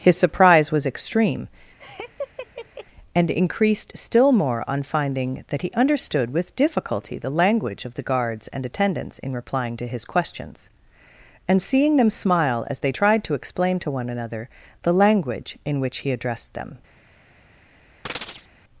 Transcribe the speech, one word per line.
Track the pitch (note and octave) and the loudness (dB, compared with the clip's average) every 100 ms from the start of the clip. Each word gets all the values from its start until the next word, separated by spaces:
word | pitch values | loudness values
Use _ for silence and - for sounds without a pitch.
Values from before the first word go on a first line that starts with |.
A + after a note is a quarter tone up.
His | F3+ E3 | 4 4
surprise | E3+ - F#3 E3 D3+ | 2 6 8 8 4
was | D3+ C3+ | 0 0
extreme, | - - A3 G#3+ C3 C3 - - - - - A#4+ _ C#5 - B4 - A4+ - - - - | -4 -2 2 2 0 -8 -16 -20 -20 -20 -16 -16 _ -12 -10 -16 -18 -18 -18 -20 -20 -2
and | F3 E3+ | 0 2
increased | - F3+ - G#3+ G#3+ - - | 2 0 2 2 2 0 -6
still | - A#3 C#4 | 2 4 6
more | A#3+ C#3+ A#2 - | 4 2 -2 -2
on | C#3 | -4
finding | C#3 D#3 C#3+ C3 B2+ C3 - | -2 -2 -2 -2 -4 -6 -6
that | C#3+ | -6
he | - | -2
understood | - C#4 D4 - C#3+ B2 | 0 2 2 0 0 0
with | D3 F3+ - | -2 -4 0
difficulty | D4 - - G#2+ - - | 0 0 -4 -6 -6 -8
the | C3 | -4
language | D3+ F#3 A3+ B2+ G2+ | 2 2 2 -2 -6
of | B2 | -10
the | A#2+ | -8
guards | A#2+ B2+ A#2+ A2 - | -2 -2 0 -4 -6
and | C3 | -6
attendants | B2+ - G3+ C#3 - - | -6 -2 0 0 -6 -8
in | - | -6
replying | B2+ - C3 A#2+ A#2 | -8 -4 -4 -4 -6
to | B2 | -6
his | A#2+ - | -8 -2
questions; | F3+ E3 - D#2 - - _ _ _ - - - _ - | -2 -2 -8 -12 -12 -14 _ _ _ -20 -20 -20 _ 0
and | F#3+ | 0
seeing | - C4 D4 D4 | 2 2 4 4
them | A3 | 4
smile | - G3 F3 D3 A#2 - | 2 0 2 2 0 -4
as | C3 | -2
they | C#3 | -2
tried | - G#3 A3 | 2 2 2
to | - | 0
explain | C#3+ - - F3+ F#3 | -6 -6 -2 -2 0
to | D#3 | -4
one | C3+ A#2+ | -4 -6
another | A#2+ A#2 A2 A#2 - - _ | -6 -6 -8 -10 -16 -20 _
the | E3+ | 0
language | F3+ G3+ G#3+ C3 G#2 - - | 4 4 4 0 -6 -8 -10
in | D3 C#3+ | -4 -2
which | C3 - | -2 -4
he | C#3 | -4
addressed | B2 B2 A#2 - | -4 -4 -6 -8
them. | - - - _ _ _ _ _ _ _ _ _ _ _ _ - - - - - _ _ _ | -10 -12 -16 _ _ _ _ _ _ _ _ _ _ _ _ -12 -10 -10 -12 -18 _ _ _